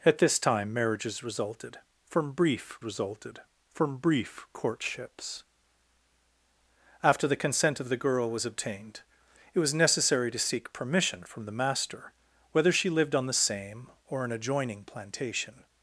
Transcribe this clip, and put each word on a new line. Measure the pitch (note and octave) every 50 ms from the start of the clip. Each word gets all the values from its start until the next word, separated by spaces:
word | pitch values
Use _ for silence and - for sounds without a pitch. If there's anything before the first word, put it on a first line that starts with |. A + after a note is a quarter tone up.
| -
At | E3+ D#3
this | - F3 D#3 - -
time | - D3 A#2 G#2 G#2 G#2 A2
marriages | A#2+ A#2 A2+ A2 G#2 - A2+ G2+ - B2
resulted | A#2+ G#2 - G#2+ G#2 A2+ _ - A#2+ - - _ _ _ _ _ _
from | - E3+ D3+ C#3+
brief | C3+ D#3 F3 D#3+ B2 G2+ - - - - -
resulted | A2+ G2+ - G#2+ G2 G#2+ - - A#2+ A2+ - - _ _ _ _ _ _
from | - E3 C#3+ C3+
brief | B2+ - E3 D#3+ B2+ F#2+ - - - - _ _
courtships. | - - A#2+ A2+ - - - - - B2 - _ - - - - - - _ _ _ _ _ _ _ _ _ _ _ _ _ _ _ _ _ _ _ _ _ _ _ _ _ _ _ _ - - _
After | - D3+ D3 - - C#3
the | C#3
consent | - - D3 B2+ - - D#3 C#3 -
of | C3+ A#2+
the | C3
girl | A#2 - C#3 B2+ B2+ A#2+ A#2
was | A2+ A2+ A2
obtained, | A#2 G#2+ - - A#2 G2+ G2 G#2+ G#2+ - - - _ _ _ _ _ _ - - -
it | _ F#3
was | D#3+ C#3 D3
necessary | D#3+ E3 D3+ - E3 - - D3+ B2+ A#2+ A#2
to | A2 -
seek | - - - A#2 - -
permission | - - C3 B2 D#3+ F#3 F3 - - F2+ E2+
from | - - B2 A2
the | G#2
master, | G#2+ A#2 C3 C#3 C3+ - - - - - - - _ _ _ _ _ _ _ _
whether | _ D#3+ D#3 F3+
she | E3+ - - F#3+
lived | D#3+ D#3+ D#3 D3 D3
on | C#3 B2+
the | C3 B2
same | - - - G#2+ G2+ G2 G2+ G#2+ A#2 B2+ - - _ _
or | - C#3+ C3 B2+
an | A#2+
adjoining | A#2 A2+ A2+ B2 C#3 C#3+ C3+ A#2+ G#2 G2+ G2
plantation. | - - A#2+ G2+ G2+ - - C#3+ A#2+ G#2 - - - - - - _ _ _